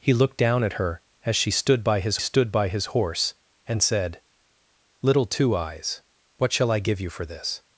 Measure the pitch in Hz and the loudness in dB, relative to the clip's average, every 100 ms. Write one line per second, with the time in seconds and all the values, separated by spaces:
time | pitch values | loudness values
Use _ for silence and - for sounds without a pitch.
0 | - 120 135 - 117 123 110 - 90 87 | 4 4 2 2 2 2 0 -2 -4 -4
1 | _ _ - 107 - - - 127 107 104 | _ _ -4 -2 0 0 2 2 2 0
2 | 101 - - 135 117 107 101 101 - 123 | -2 -4 0 0 2 0 0 -2 -2 -2
3 | 92 85 - - _ _ - 110 - 107 | -2 -2 -6 -6 _ _ -6 -2 0 0
4 | 90 82 _ _ _ _ _ _ _ _ | -2 -8 _ _ _ _ _ _ _ _
5 | 131 139 123 - 135 95 80 80 - - | 2 2 2 2 2 2 -2 -8 -10 -10
6 | _ _ _ _ 127 - 123 110 101 98 | _ _ _ _ -2 2 2 2 0 -2
7 | 92 - 85 80 - - _ | -4 -6 -10 -8 -8 -10 _